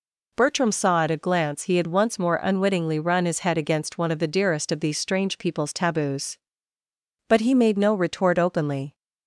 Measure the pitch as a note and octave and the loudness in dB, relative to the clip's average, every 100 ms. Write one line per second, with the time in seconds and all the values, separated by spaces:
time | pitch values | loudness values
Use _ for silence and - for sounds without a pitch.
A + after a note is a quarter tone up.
0 | _ _ _ - C4+ - A#3+ - G3 E3+ | _ _ _ 0 0 2 0 2 2 2
1 | D#3+ D#3 F#3 F3+ D3+ D3 - F3 D#3+ F#3 | 2 -2 0 0 0 -4 0 0 2 0
2 | A3+ - F3 E3 - F#3+ G3 F#3 D#3+ D#3 | 0 0 -2 0 0 0 0 0 -2 -2
3 | D#3+ F3+ F3 D#3+ F#3 E3 D3 D#3 D#3 - | 0 0 0 -2 -2 -2 0 -2 -2 -6
4 | E3+ D#3 D#3+ F3+ G3 D3+ - D#3 D#3 D3+ | -4 -2 -2 0 0 0 -2 -2 -2 -4
5 | - F#3+ G3 - F3 D#3+ D3 - F3 D#3+ | -2 -2 -2 -2 -4 -4 -6 -2 -2 0
6 | D3 C#3 - - _ _ _ _ _ _ | -2 -4 -8 -12 _ _ _ _ _ _
7 | _ _ _ A3+ A3+ C4 A3+ G3 G3+ G#3 | _ _ _ 2 4 4 4 4 2 2
8 | E3+ - F#3 F3 F3 F3 D3 C#3 C#3+ _ | 0 2 2 2 2 0 -2 -4 -6 _
9 | _ _ | _ _